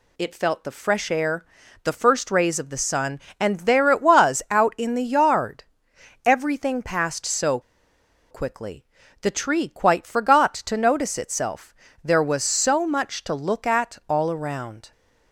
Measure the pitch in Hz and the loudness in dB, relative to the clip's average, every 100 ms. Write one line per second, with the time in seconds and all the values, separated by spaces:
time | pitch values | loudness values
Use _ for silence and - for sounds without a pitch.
0 | _ - 175 - 170 156 143 - - 208 | _ -8 -8 -2 -2 -2 -8 -8 -2 -2
1 | - 160 160 165 _ _ - _ - - | -2 -2 -2 -4 _ _ -20 _ -8 2
2 | 240 254 - 185 170 165 139 139 - 139 | 2 2 0 0 0 -2 -8 -8 -4 -2
3 | 139 139 - - 208 190 180 254 277 277 | -4 -8 -16 -4 -2 0 2 4 4 4
4 | 302 320 156 131 - 208 220 - 233 240 | 6 6 6 0 -2 2 2 0 -4 -4
5 | 247 277 311 226 113 - _ _ _ _ | -2 2 2 2 -2 -10 _ _ _ _
6 | - _ - 262 294 277 269 254 - 185 | -20 _ 2 2 0 -4 -4 -6 -6 -4
7 | 165 - - - 160 127 _ _ _ _ | -4 -4 -8 -4 -2 -2 _ _ _ _
8 | _ _ _ - 131 - 110 78 _ _ | _ _ _ -10 -10 -8 -14 -14 _ _
9 | _ _ 208 - - 320 214 - 190 170 | _ _ -6 -6 -4 -4 -4 0 2 2
10 | - 233 220 285 285 - - 220 226 285 | -2 -4 4 4 4 -2 -6 0 2 2
11 | 277 - - - 120 80 - _ _ _ | -2 -6 -8 -6 -6 -8 -16 _ _ _
12 | 151 165 147 143 - - - 294 339 285 | 0 2 2 -2 -2 -2 0 0 0 -4
13 | - - - 143 151 226 233 226 233 - | -6 -10 -8 -6 -4 -4 -2 -2 -2 -14
14 | - 151 160 165 151 139 120 110 - _ | -4 -2 -2 -4 -6 -8 -10 -14 -20 _
15 | _ _ _ | _ _ _